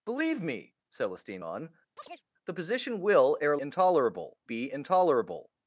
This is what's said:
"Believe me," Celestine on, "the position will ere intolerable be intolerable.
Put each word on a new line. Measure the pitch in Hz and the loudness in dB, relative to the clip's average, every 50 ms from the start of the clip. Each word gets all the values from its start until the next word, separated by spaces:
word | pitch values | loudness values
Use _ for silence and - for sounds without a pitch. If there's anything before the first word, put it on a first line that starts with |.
| _ | _
"Believe | 208 240 277 320 320 320 262 | -6 -4 -2 0 -2 -2 -2
me," | 165 160 123 95 - _ _ _ _ _ | -4 -6 -6 -8 -10 _ _ _ _ _
Celestine | - - 123 101 92 87 - - 98 92 82 | -6 -6 -4 -4 -4 -10 -12 -12 -12 -10 -8
on, | 82 87 107 156 160 _ _ _ _ _ - - - 349 _ _ _ _ _ _ | -8 -8 -8 -10 -12 _ _ _ _ _ -20 -20 -18 -20 _ _ _ _ _ _
"the | - | -10
position | 175 180 165 165 233 247 - 269 233 202 | -8 -8 -6 -4 -4 -4 -4 -6 -6 -2
will | 175 208 202 156 131 135 151 - | 2 6 6 8 8 6 4 2
ere | 147 147 147 143 | 0 0 0 0
intolerable | 139 143 - 180 185 185 180 151 127 113 90 92 82 - - _ _ | -4 -6 0 2 2 4 4 4 2 2 0 -4 -12 -12 -16 _ _
be | - 113 113 123 139 | -10 -8 -6 -6 -6
intolerable. | - 143 143 - 185 185 185 165 139 120 104 87 85 80 - _ _ _ _ | -8 -10 -4 0 2 4 4 4 4 2 0 -2 -8 -12 -12 _ _ _ _